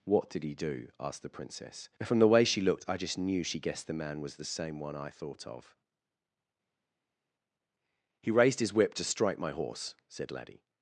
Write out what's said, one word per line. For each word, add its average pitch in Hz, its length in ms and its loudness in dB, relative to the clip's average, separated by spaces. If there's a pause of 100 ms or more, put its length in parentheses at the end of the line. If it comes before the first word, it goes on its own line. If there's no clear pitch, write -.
"What 98 260 2
did 80 140 -6
he 76 120 -6
do?" 69 340 -6 (100)
asked 69 220 -6
the 69 80 -12
Princess. - 600 -14 (140)
from 117 160 2
the 110 80 10
way 117 160 8
she 117 180 2
looked 95 260 2
I 92 100 -2
just 87 200 -4
knew 92 260 0
she - 160 -4
guessed - 280 -6
the 80 60 -6
man 76 280 -6
was 73 140 -8
the 76 80 -14
same 78 360 -8
one 73 160 -8
I 73 140 -8
thought 71 360 -12
of. 60 300 -14 (2500)
"He - 80 0
raised 120 300 6
his 101 140 0
whip 104 200 6
to 87 100 -6
strike 98 340 0
my 78 140 -4
horse," 69 440 -8 (120)
said 67 220 -10
Laddie. 57 320 -12 (200)